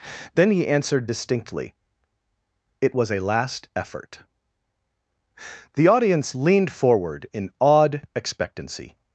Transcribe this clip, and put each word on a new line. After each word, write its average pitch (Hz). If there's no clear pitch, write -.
Then 185
he 180
answered 139
distinctly 107
it 131
was 117
a 101
last 113
effort." -
The 156
audience 190
leaned 180
forward 87
in 98
awed 147
expectancy. -